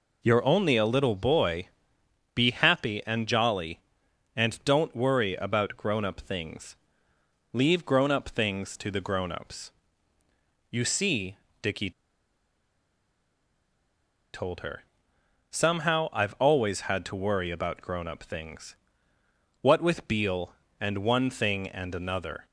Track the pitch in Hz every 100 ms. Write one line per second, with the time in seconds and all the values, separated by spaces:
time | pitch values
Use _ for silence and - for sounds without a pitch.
0 | _ _ 123 117 127 185 180 117 110 131
1 | 135 95 113 160 95 85 - _ _ _
2 | _ _ _ - 123 - 156 175 123 104
3 | - 113 110 117 117 98 80 85 _ _
4 | _ _ _ - 113 - - 143 160 113
5 | 131 131 101 90 98 107 101 - 107 107
6 | 101 90 - 92 80 - - - _ _
7 | _ _ _ _ _ 117 143 175 - 131
8 | 143 139 - - 107 98 98 - 107 98
9 | 95 95 90 82 - - - _ _ _
10 | _ _ _ _ _ _ _ 120 120 -
11 | 196 127 92 - _ _ 107 - 95 -
12 | _ _ _ _ _ _ _ _ _ _
13 | _ _ _ _ _ _ _ _ _ _
14 | _ _ _ - 92 87 - - _ _
15 | _ _ _ _ _ - 160 170 156 160
16 | 160 107 101 - 139 151 104 92 - 95
17 | 87 98 101 101 87 85 90 - - 90
18 | 85 80 - 82 80 80 - - _ _
19 | _ _ _ _ _ _ 127 160 170 165
20 | - 110 104 90 87 _ _ _ 104 98
21 | 101 123 131 - 107 98 95 95 90 90
22 | 90 92 85 - -